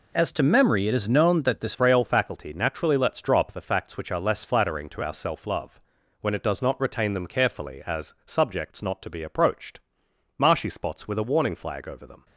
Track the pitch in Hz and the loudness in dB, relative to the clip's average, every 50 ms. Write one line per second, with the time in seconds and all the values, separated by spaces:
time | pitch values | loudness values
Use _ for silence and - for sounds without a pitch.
0 | _ _ _ 170 165 - - - 139 143 202 262 277 190 117 98 98 107 117 123 | _ _ _ 0 0 2 2 2 4 4 6 6 4 4 4 2 2 2 0 0
1 | 101 104 123 147 160 175 180 165 131 131 113 - - 107 - - 127 127 127 127 | 0 4 4 6 6 6 4 4 2 0 -2 0 -4 -6 0 2 4 4 4 4
2 | 120 - - 113 - - 95 - - 78 76 82 104 135 - - - 160 147 135 | 4 4 2 2 2 0 -8 -10 -10 -12 -6 -2 -2 -2 -2 0 0 2 2 2
3 | 127 - - - - - 127 98 80 - - 92 - - 107 92 - - - - | 2 0 -2 -4 0 4 4 4 4 2 -6 -14 -4 -2 -2 -2 -2 -4 -10 -10
4 | 98 - 95 87 90 104 107 - - - 127 117 104 92 78 73 76 73 - - | -6 -4 -4 -2 0 0 -2 -2 -2 0 2 2 2 0 -2 -6 -8 -10 -8 -8
5 | 80 76 78 - - 90 80 - - 107 98 82 64 - _ - _ _ _ _ | -8 -6 -6 -6 -6 -6 -6 -6 -4 -4 -4 -4 -4 -8 _ -20 _ _ _ _
6 | _ _ _ _ - 104 104 98 - 110 101 - 127 127 135 - 135 123 - - | _ _ _ _ -4 -2 -2 0 0 -2 -2 0 0 -2 0 0 -4 -4 -2 -2
7 | 110 104 101 95 90 - - 127 131 123 - - 76 69 65 69 71 - 82 80 | -2 -2 -2 -4 -6 -4 -2 0 0 0 -2 -6 -10 -10 -10 -10 -6 -6 -4 -4
8 | 78 - _ _ _ - - - 156 120 90 90 78 _ - - 110 95 95 _ | -6 -10 _ _ _ -6 0 0 0 0 -2 -8 -8 _ -10 -6 -6 -6 -6 _
9 | - - 80 82 78 78 _ - 170 120 - _ - - _ - _ _ _ _ | -8 -10 -8 -8 -10 -6 _ 2 2 2 0 _ -14 -18 _ -20 _ _ _ _
10 | _ _ _ _ _ _ _ - 135 156 165 - - 98 - - - 82 78 - | _ _ _ _ _ _ _ 0 2 2 2 2 0 -6 -6 -4 -6 -6 -6 -8
11 | - - 104 101 110 117 139 160 147 110 85 - - 82 71 69 - - 71 69 | -6 -4 -4 -4 -2 0 0 0 0 0 -4 -4 -8 -8 -8 -8 -10 -12 -12 -12
12 | 65 60 64 - _ _ _ | -14 -20 -20 -20 _ _ _